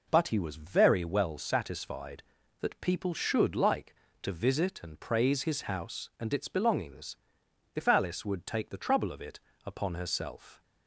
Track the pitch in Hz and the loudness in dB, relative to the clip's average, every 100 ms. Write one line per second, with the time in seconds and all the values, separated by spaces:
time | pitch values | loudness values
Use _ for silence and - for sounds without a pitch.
0 | _ 160 170 110 82 76 78 180 202 98 | _ 4 4 0 0 -6 0 6 6 6
1 | 85 98 87 73 - 123 - 87 - 67 | 2 2 0 -4 -2 -2 -2 -8 -6 -8
2 | 69 71 _ _ _ _ 90 - - 180 | -8 -12 _ _ _ _ -6 -2 -2 0
3 | 185 165 - 254 107 92 196 80 - _ | -2 -4 0 4 4 4 2 0 -6 _
4 | _ _ - 85 117 135 185 - 82 78 | _ _ -6 0 2 2 -2 -4 -12 -12
5 | - 113 131 139 - - - 95 85 - | -2 2 2 2 -2 -4 -2 -4 -4 -10
6 | - _ 113 139 - 180 226 156 76 67 | -12 _ -4 -2 -2 0 2 0 -4 -10
7 | - - _ _ _ _ _ - - 208 | -14 -16 _ _ _ _ _ -2 2 4
8 | 90 - 104 95 - 110 - 95 - 269 | 2 -4 -2 -2 -2 -4 -4 -8 0 0
9 | 95 71 73 - _ _ - - 95 85 | 0 -4 -10 -12 _ _ -12 -4 -4 -2
10 | 90 - 73 62 - - _ _ | -4 -4 -6 -10 -18 -20 _ _